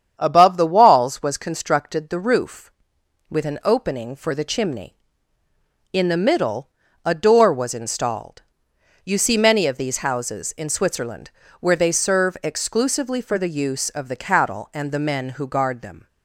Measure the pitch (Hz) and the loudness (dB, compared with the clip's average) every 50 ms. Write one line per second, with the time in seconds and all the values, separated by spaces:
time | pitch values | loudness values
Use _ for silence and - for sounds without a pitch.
0 | _ _ _ - 170 151 143 170 180 190 185 175 170 160 170 208 240 220 151 127 | _ _ _ -4 -4 4 8 8 8 8 6 0 0 2 6 8 8 8 8 6
1 | 123 135 - - - 143 139 - - 127 123 - - - 160 147 - _ - 160 | 4 -2 -4 -4 -4 -4 -4 -4 -8 -8 -8 -8 -2 0 0 0 0 _ -6 -6
2 | 156 156 180 175 185 233 254 180 - - - - - _ _ _ _ _ _ _ | -6 -4 -8 -4 0 0 0 0 0 -4 -12 -20 -20 _ _ _ _ _ _ _
3 | _ _ _ _ _ _ - 156 147 151 147 - _ 196 226 262 _ - 139 123 | _ _ _ _ _ _ -4 -4 -4 -4 -8 -2 _ 0 0 2 _ -4 -6 -6
4 | 113 117 139 - - 160 143 143 151 - - - 214 180 131 107 85 - _ _ | -8 -10 -12 -8 -6 -6 -4 -4 -4 -4 -2 -2 -2 -2 -4 -8 -12 -16 _ _
5 | _ _ _ _ _ _ _ _ _ _ _ _ _ _ _ _ _ _ - 185 | _ _ _ _ _ _ _ _ _ _ _ _ _ _ _ _ _ _ -2 0
6 | 180 175 170 170 185 254 339 285 165 113 104 120 143 _ _ _ _ _ _ _ | 0 2 0 2 2 2 2 2 0 -4 -4 -8 -10 _ _ _ _ _ _ _
7 | _ 165 170 160 - 214 226 233 226 202 147 123 123 120 - 117 113 113 - - | _ -4 -4 2 4 6 6 8 6 6 4 0 -4 -6 -6 -8 -8 -8 -6 -4
8 | 135 120 110 104 - 50 _ - _ _ _ _ _ _ _ _ _ _ _ _ | -4 -4 -4 -6 -10 -16 _ -20 _ _ _ _ _ _ _ _ _ _ _ _
9 | _ 185 196 190 - - 233 214 214 220 220 214 175 143 127 131 135 127 127 - | _ -4 -2 0 2 2 2 4 4 4 4 4 2 0 -2 -2 -4 -6 -4 -4
10 | - 139 127 123 120 - 110 95 - - - - 156 151 - - 202 170 - - | -4 -2 -2 -2 -4 -8 -10 -8 -10 -10 -10 -8 -6 -6 -4 -2 -2 -2 -2 -4
11 | 127 117 107 - - - _ _ _ - - _ - 175 175 160 175 170 165 - | -8 -8 -10 -14 -18 -20 _ _ _ -20 -20 _ 0 0 2 2 2 0 2 -2
12 | - - 190 190 185 185 180 - - 156 - - - - - 220 254 269 - - | 0 0 2 2 2 0 -2 -6 -8 -8 -6 -6 -10 -4 -2 -2 -2 0 -2 -4
13 | 269 233 254 254 233 - 208 196 185 175 156 143 143 139 131 135 - - _ 147 | -4 -4 -4 -6 -4 -2 -2 -2 -2 -4 -2 -2 -2 -2 -4 -4 -8 -8 _ -10
14 | 135 127 131 - - - 190 170 139 117 98 104 113 _ - 151 143 143 143 147 | -8 -8 -10 -10 -2 0 2 2 2 0 -4 -10 -12 _ -10 -8 -6 -4 -4 -4
15 | 147 151 143 135 127 131 127 135 143 131 - 135 135 131 127 117 - 101 85 - | -4 -2 -4 -4 -6 -8 -8 -8 -10 -4 -2 -2 -2 -2 -4 -8 -12 -16 -18 -18
16 | - _ _ _ | -20 _ _ _